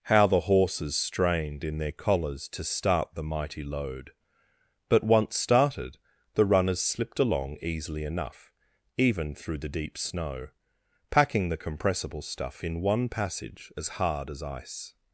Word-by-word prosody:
How 105 -2 +8
the 100 - +4
horses 95 -7 +3
strained 80 -5 0
in 75 -1 -4
their 75 -1 -3
collars 80 -6 -1
to - - -7
start - - +1
the 80 - -7
mighty 75 -1 -5
load! 70 -2 -7 0.8
But - - +6
once 110 -1 +4
started, 125 - +3 0.4
the 105 - +5
runners 95 -2 +4
slipped - - -1
along 70 +2 +1
easily 80 -2 -4
enough, 80 +4 -6 0.5
even 90 - +2
through 80 +1 -6
the 75 - -6
deep 75 +1 -6
snow, 75 -8 -4 0.6
packing 110 -11 +4
the 80 - -2
compressible 75 -1 -3
stuff 65 +7 -7
in 85 -1 -4
one 105 +6 +1
passage 105 -5 -6
as - - -5
hard - - -1
as 75 +2 -9
ice. 70 -4 -9
80 Hz, 145 wpm, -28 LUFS, 75-95 Hz, 0.8 s, How